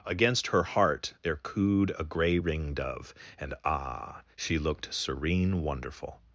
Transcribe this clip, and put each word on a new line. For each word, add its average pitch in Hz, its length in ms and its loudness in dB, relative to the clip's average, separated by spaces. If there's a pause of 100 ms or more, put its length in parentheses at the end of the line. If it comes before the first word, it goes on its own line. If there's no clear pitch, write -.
Against 113 420 2
her 90 160 4
heart 85 600 2
there 80 140 0
cooed 98 640 2
a 80 60 -4
grey 82 340 2
ring 78 380 0
dove; 65 400 -6 (260)
and 71 140 -8 (100)
ah, 69 580 -4 (140)
she - 220 -2
looked 76 360 -2
serene 87 680 2
wonderful. 67 580 -6 (140)